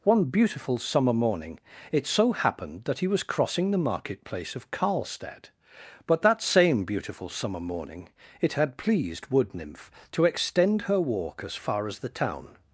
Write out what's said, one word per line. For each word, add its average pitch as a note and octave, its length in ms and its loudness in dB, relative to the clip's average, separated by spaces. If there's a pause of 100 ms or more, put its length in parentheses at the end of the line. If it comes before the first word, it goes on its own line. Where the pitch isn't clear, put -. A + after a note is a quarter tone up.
One G#3+ 200 6
beautiful C3+ 560 0
summer C3 340 2
morning G2 460 -2 (320)
it C#3+ 160 0
so A#3 240 2
happened F#2 540 -4
that C#3+ 140 -2
he F3+ 80 0
was G3 140 0
crossing F3 480 0
the G3+ 80 0
market G#2 460 -4
place - 320 -8
of - 160 -12
Karlstad. - 800 -4 (580)
But E3 160 4
that G#3+ 180 6
same D#3+ 440 4
beautiful F#2 440 -6
summer G2 300 -6
morning F2 500 -8 (300)
it E3 140 0
had C#3+ 240 0
pleased F3 520 -2
wood B2+ 240 4
nymph D#2 380 -12 (200)
to E3 120 0
extend F#3+ 580 2
her G3 200 0
walk G2+ 420 -4
as - 100 -10
far G#2 320 -4
as G2+ 140 -8
the B2+ 80 -8
town. D2+ 480 -6 (180)